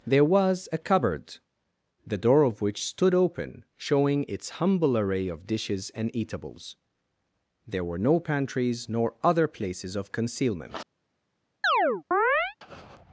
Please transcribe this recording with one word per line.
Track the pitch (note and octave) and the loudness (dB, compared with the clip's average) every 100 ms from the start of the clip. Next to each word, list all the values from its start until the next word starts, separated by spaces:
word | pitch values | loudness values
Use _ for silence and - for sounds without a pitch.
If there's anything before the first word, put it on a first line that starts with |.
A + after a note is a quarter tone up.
There | - C#3 | 4 4
was | D3 G3 F#3+ F#3 - | 6 4 4 0 -4
a | D#3+ | -8
cupboard, | - F#3+ A#2 D2 - - _ _ _ _ _ _ - | 2 2 2 -2 -8 -20 _ _ _ _ _ _ -6
the | G2+ | 0
door | A2 C#3+ | 4 4
of | C#3 G#2+ | 4 0
which | G#2 - | -4 -2
stood | - - F#3 | -10 0 2
open, | F3+ F3+ - C2+ - - _ | 4 0 -2 -10 -10 -20 _
showing | - C#3+ C#3+ C#3+ C#3 | 0 2 2 0 -2
its | F#2+ - - | -6 -8 -2
humble | F3+ F#3+ D#3 A#2 | 2 2 2 2
array | G2+ F#2+ F#2+ | 2 0 -2
of | E2 | -6
dishes | F#2 A2 - G2 F#2+ | -4 -4 -2 -4 -6
and | A2 A2+ | -6 -4
eatables | A#2+ A2 E2+ D2 A#1+ - - _ _ _ _ _ _ _ _ - | -2 -4 -6 -10 -14 -18 -20 _ _ _ _ _ _ _ _ -6
there | F#2 | -4
were | F2 E2+ | -4 0
no | A#2 E3 | 2 2
pantries, | E3 C#3+ C3+ C3+ B2 A#2 - | 0 -2 -2 -2 -2 -2 -4
nor | A2+ A#2 - | -2 -2 0
other | E3 E3 D#3 | 0 2 0
places | - G2 F2+ F#2 | -2 -6 -6 -6
of | G2 G2 | -8 -6
concealment. | - A#2+ - C3 F2+ B1 - - _ _ _ _ _ _ _ - B4+ A4+ G4+ - F#4+ A4+ C#5+ F5+ A5 - - - - - | -4 -4 -2 -2 -2 -8 -12 -14 _ _ _ _ _ _ _ 0 2 2 0 0 2 4 2 -2 -8 -20 -20 -20 -20 -20